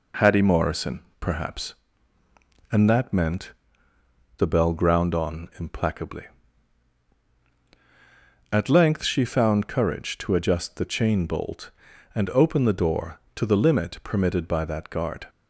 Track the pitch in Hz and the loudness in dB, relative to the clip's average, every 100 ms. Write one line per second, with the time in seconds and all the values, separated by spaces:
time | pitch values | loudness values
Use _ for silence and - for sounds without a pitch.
0 | _ - 104 101 101 85 80 78 - 62 | _ 2 4 6 4 4 2 -4 -8 -10
1 | _ _ - 80 82 - - - _ _ | _ _ -6 -4 -6 -10 -14 -16 _ _
2 | _ _ _ _ _ _ _ 107 104 117 | _ _ _ _ _ _ _ 2 4 2
3 | 127 95 80 87 - - _ _ _ _ | 0 0 0 -4 -10 -20 _ _ _ _
4 | _ _ _ - 87 82 82 82 85 85 | _ _ _ -4 0 2 2 2 2 4
5 | 87 82 80 80 85 - 82 - 82 - | 2 -2 -4 -8 -14 -12 -12 -6 -6 -6
6 | 80 - - _ _ _ _ _ _ _ | -12 -12 -16 _ _ _ _ _ _ _
7 | _ _ _ _ _ _ _ _ _ _ | _ _ _ _ _ _ _ _ _ _
8 | _ _ _ _ _ 107 104 160 160 156 | _ _ _ _ _ -2 4 4 4 2
9 | - - 123 - 113 104 101 - 101 71 | -2 -2 0 2 2 2 0 -2 -2 -2
10 | - - - 90 92 87 - - 92 - | -10 -10 -2 0 2 -2 -2 -8 -6 -2
11 | 110 104 82 80 - - - _ - - | 0 0 -2 -4 -6 -10 -16 _ -20 -20
12 | _ 113 98 127 160 147 120 92 82 80 | _ -4 0 2 2 2 0 2 0 -2
13 | 82 - _ - 107 101 151 147 82 - | -6 -14 _ -6 0 4 4 2 -2 -12
14 | - 101 92 87 82 82 80 78 - 85 | -4 0 0 0 -2 -4 -4 -8 -6 -6
15 | 82 - - _ | -6 -8 -16 _